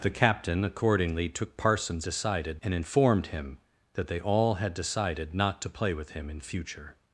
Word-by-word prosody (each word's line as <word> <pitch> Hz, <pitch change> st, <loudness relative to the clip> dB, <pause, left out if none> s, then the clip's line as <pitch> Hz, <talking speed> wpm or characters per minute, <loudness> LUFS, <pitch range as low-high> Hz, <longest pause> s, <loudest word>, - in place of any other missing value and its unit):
The -, -, +2 dB
captain 90 Hz, +4 st, +3 dB
accordingly 90 Hz, -6 st, +2 dB
took 110 Hz, +6 st, -6 dB
Parsons 100 Hz, -7 st, +1 dB
decided 80 Hz, 0 st, -2 dB
and 95 Hz, -, -2 dB
informed 95 Hz, -, +4 dB
him 70 Hz, -4 st, -8 dB, 0.4 s
that -, -, -4 dB
they 85 Hz, -, -3 dB
all 105 Hz, +3 st, +3 dB
had 100 Hz, -2 st, -3 dB
decided 80 Hz, -1 st, -2 dB
not 100 Hz, +1 st, +1 dB
to -, -, -4 dB
play 100 Hz, -6 st, -1 dB
with 75 Hz, -1 st, -9 dB
him 75 Hz, -2 st, -9 dB
in 75 Hz, 0 st, -10 dB
future. -, -, -9 dB
90 Hz, 175 wpm, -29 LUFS, 80-105 Hz, 0.4 s, informed